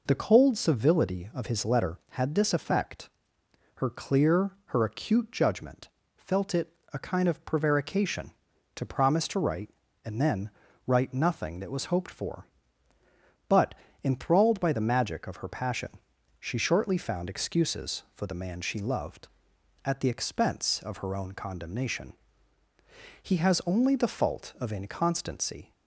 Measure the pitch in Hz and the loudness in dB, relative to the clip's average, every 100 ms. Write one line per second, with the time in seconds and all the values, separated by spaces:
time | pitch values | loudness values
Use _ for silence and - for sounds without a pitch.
0 | - 135 - 226 269 220 - 120 131 175 | 0 -2 8 8 8 4 0 4 4 4
1 | 95 92 95 135 117 113 107 123 87 85 | 2 -2 -6 -8 -4 -2 2 2 2 -4
2 | _ - 131 165 208 165 - 160 - - | _ -2 0 2 0 -2 0 0 0 -10
3 | - _ _ _ _ _ _ - 127 - | -20 _ _ _ _ _ _ -6 -4 -4
4 | - 139 151 175 196 - _ 123 110 - | 0 4 4 4 0 -6 _ 0 0 -2
5 | - 117 - - 127 90 76 - - _ | 0 0 0 0 2 2 -10 -14 -20 _
6 | _ _ - 190 196 175 - _ _ - | _ _ -2 -2 0 -2 -2 _ _ -10
7 | - 180 180 156 - 156 151 143 143 190 | -4 0 0 0 -2 0 2 2 0 -2
8 | 202 - 76 _ _ _ _ - 107 - | -2 -4 -10 _ _ _ _ -10 -6 2
9 | 135 156 - 202 135 82 110 _ _ _ | 2 2 -2 -2 -2 -2 -8 _ _ _
10 | 113 107 147 101 104 _ _ _ - 127 | -8 0 0 0 -6 _ _ _ 0 0
11 | 127 131 165 - 80 85 92 131 - 180 | 2 0 -2 -2 -8 -8 -8 -8 -2 -2
12 | 180 - 90 - - _ _ _ _ _ | -2 -8 -8 -8 -16 _ _ _ _ _
13 | _ _ _ _ _ 190 131 - - _ | _ _ _ _ _ 4 4 -4 -20 _
14 | 135 131 - 175 220 220 170 120 110 123 | -4 -4 2 4 4 2 0 2 2 2
15 | 113 - - 92 92 - 127 120 - - | 0 -4 -8 -10 -10 -4 -4 -4 -8 -14
16 | _ _ _ _ - 117 - 180 214 185 | _ _ _ _ -6 -2 2 2 2 -2
17 | - 90 92 - - 165 160 - 69 - | -2 -4 -6 -6 -2 0 0 -2 -8 -10
18 | _ - 95 90 92 87 - 107 104 120 | _ -10 -8 -6 -6 -6 -6 -4 -4 -4
19 | 71 - - _ _ _ _ _ - 131 | -6 -12 -20 _ _ _ _ _ -6 0
20 | 131 117 - - 220 - - - 104 101 | -2 -2 -6 0 0 0 -4 -4 -6 -6
21 | 95 98 92 98 98 92 82 107 131 - | -6 -4 -6 -8 -8 -8 -6 -4 -4 -6
22 | 64 - _ _ _ _ _ _ _ - | -10 -18 _ _ _ _ _ _ _ -20
23 | - - - 180 185 180 - 202 262 269 | -20 -20 -2 2 4 2 0 2 2 2
24 | 226 - 92 67 - - 113 101 101 - | 0 0 -2 -2 -12 -8 -6 -4 -8 -2
25 | 170 170 - 78 - 82 - _ | 0 0 -6 -8 -8 -10 -16 _